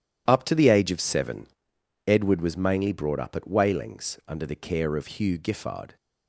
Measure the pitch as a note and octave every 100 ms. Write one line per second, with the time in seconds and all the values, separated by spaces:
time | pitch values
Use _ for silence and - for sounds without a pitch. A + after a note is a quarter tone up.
0 | _ _ - C3 - D#3+ C#3 G#2 F#2 F2
1 | - D2+ B1 G#1+ - _ _ _ _ _
2 | - G#2+ G2 F#2 E2+ E2 F#2+ F#2+ G2+ G2
3 | D2+ C#2+ B1+ - - G2+ G2+ F2 A1 G#1
4 | - - - D#2 D2+ D2+ - E2 D#2+ D2+
5 | - - G#2 E2+ E2+ G#2 - - - _
6 | _ _